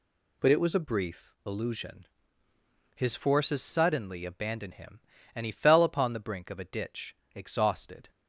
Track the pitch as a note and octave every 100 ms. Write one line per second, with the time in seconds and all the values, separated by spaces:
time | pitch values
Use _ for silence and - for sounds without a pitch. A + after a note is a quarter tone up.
0 | _ _ _ _ C3+ D3+ E3+ F#3 D#3 A2
1 | F2 - - _ G#2+ G2+ A#2 A2+ - F#2
2 | - _ _ _ _ _ _ _ _ -
3 | B2+ - C#3+ C#3+ - C#3+ - - E3+ D3
4 | G2 F2+ F2 F2 G#2+ A2+ G2+ F2 E2+ G#2
5 | _ _ - A#2+ A#2 - D3+ E3 E3 E3
6 | B2 A2+ G#2 F#2+ - F#2 F#2 A2 F#2 -
7 | - _ _ G2+ - - G#2+ F#2 - E2
8 | D2+ _